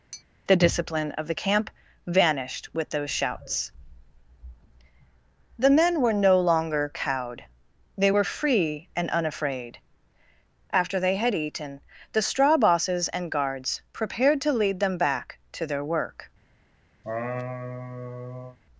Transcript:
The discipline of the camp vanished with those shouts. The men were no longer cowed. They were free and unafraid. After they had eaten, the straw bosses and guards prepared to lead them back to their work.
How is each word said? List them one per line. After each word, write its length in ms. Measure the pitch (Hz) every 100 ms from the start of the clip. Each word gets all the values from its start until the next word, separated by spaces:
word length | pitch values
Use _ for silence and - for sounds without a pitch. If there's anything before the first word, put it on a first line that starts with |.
| _ - _ _ -
The 160 | 185
discipline 480 | 170 - 165 160 151 -
of 100 | 156
the 80 |
camp 340 | 165 196 208 214 _ _ _
vanished 680 | - 180 170 147 127 - -
with 180 | 165 151
those 200 | 151 147
shouts. 640 | - 127 - - - - - - - - - - - - - _ - - _ _ _ _ _ _ -
The 100 | 262
men 300 | 285 349 339
were 140 | 247
no 260 | 208 196 185
longer 480 | 175 165 165 151 147
cowed. 560 | - 151 131 123 117 - _ _ _ _ -
They 140 | 196
were 140 | 202
free 640 | 196 - 294 233 160 151 -
and 140 | - 175
unafraid. 720 | 165 160 - 147 131 120 - _ _ _ _ _ _ _ _ _
After 300 | 185 175 190
they 160 | 185
had 180 | 190 240
eaten, 480 | 190 151 - 147 139 _ - -
the 80 | 220
straw 380 | - - 277 311
bosses 500 | 208 170 - 180 170
and 220 | 180 175
guards 500 | 151 139 135 131 - _
prepared 480 | - 214 - 262 294
to 100 | 302
lead 280 | 247 202 185
them 180 | 196 180
back 400 | 156 127 - - _
to 120 | -
their 180 | 151 143
work. 460 | 147 165 123 - - _ _ _ _ _ _ _ 110 113 123 123 127 127 123 123 127 123 123 123 123 127 127 127 _